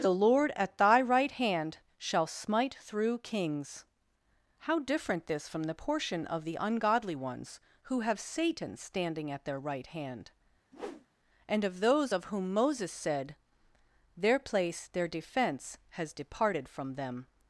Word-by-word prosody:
The 190 - +5
Lord 245 +11 +6
at 195 -1 -2
thy 210 +4 +10
right 260 +2 +4
hand 170 -10 0 0.2
shall 170 -4 +1
smite 225 +10 0
through 225 +3 -2
kings." 160 -11 -4 0.7
How 315 +2 0
different 265 - -1
this 155 -2 -3
from 160 -1 -5
the 160 0 -3
portion 190 - -2
of 165 0 -4
the 165 +1 -5
ungodly 215 -4 +2
ones 130 -1 -8 0.2
who 255 -2 -2
have 220 -2 0
Satan 325 +4 -2
standing 160 -5 -4
at 140 -1 -8
their 140 -2 -4
right 135 -2 -6
hand, 135 -8 -10 1.2
and 210 0 +2
of 185 -1 -3
those 260 +1 +5
of 180 -2 0
whom 190 -3 -3
Moses 220 - +2
said,' 145 -2 -3 0.8
their 220 +9 +5
place 180 -10 -1
their 175 -1 -1
defense 165 - -2
has 165 -2 -6
departed 160 - -1
from 135 -3 -8
them." 130 -2 -7
185 Hz, 145 wpm, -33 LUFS, 155-230 Hz, 1.2 s, thy